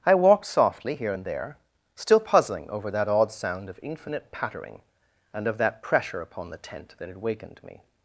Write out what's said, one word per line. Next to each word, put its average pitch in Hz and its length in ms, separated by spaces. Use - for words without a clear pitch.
I 190 120
walked 190 320
softly 123 480
here 113 200
and 92 140
there, 92 320
still 220 240
puzzling 113 500
over 104 200
that 104 180
odd 104 240
sound 95 380
of 90 120
infinite 151 480
pattering, - 520
and 107 160
of 110 100
that 110 240
pressure - 380
upon 87 300
the 82 80
tent - 400
that 87 100
had 92 140
wakened 110 420
me. - 220